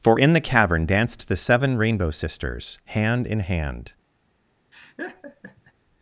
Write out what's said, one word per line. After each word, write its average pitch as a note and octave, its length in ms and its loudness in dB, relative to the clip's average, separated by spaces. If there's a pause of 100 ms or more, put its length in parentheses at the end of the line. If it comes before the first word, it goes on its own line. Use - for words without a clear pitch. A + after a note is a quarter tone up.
For A2+ 160 6
in C#3 140 6
the E3 80 4
cavern F2 460 2
danced G2+ 420 -2
the F#2+ 80 0
Seven B2+ 400 2
Rainbow G#2+ 340 0
Sisters, - 760 -8
hand A2+ 400 -2
in G#2+ 140 -4
hand. D2+ 520 -4 (2000)